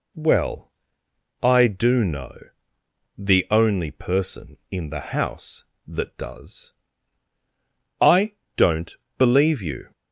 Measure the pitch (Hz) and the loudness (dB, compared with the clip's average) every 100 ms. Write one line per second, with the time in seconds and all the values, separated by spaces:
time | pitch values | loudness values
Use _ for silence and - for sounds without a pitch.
0 | _ 156 156 107 69 57 _ _ _ _ | _ -2 2 2 2 -6 _ _ _ _
1 | _ _ _ _ 123 127 123 95 117 127 | _ _ _ _ 2 4 2 2 0 2
2 | 98 73 62 - - _ _ _ _ _ | 0 -2 -8 -14 -20 _ _ _ _ _
3 | _ - 101 95 - 107 113 98 80 - | _ -10 2 2 4 2 2 0 -4 -8
4 | - 92 90 - 53 71 _ 92 78 73 | -2 -2 -2 -10 -14 -20 _ -8 -6 -8
5 | - 139 87 57 - - _ _ - 80 | -6 -4 -4 -6 -12 -14 _ _ -8 -6
6 | - - 60 60 73 - - _ _ _ | -6 -8 -10 -10 -12 -10 -12 _ _ _
7 | _ _ _ _ _ _ _ _ _ _ | _ _ _ _ _ _ _ _ _ _
8 | 135 175 208 _ _ - 95 80 82 - | 4 4 0 _ _ 2 2 2 -4 -14
9 | _ _ 127 127 156 139 87 62 50 _ | _ _ 4 4 2 0 -4 -8 -12 _
10 | _ | _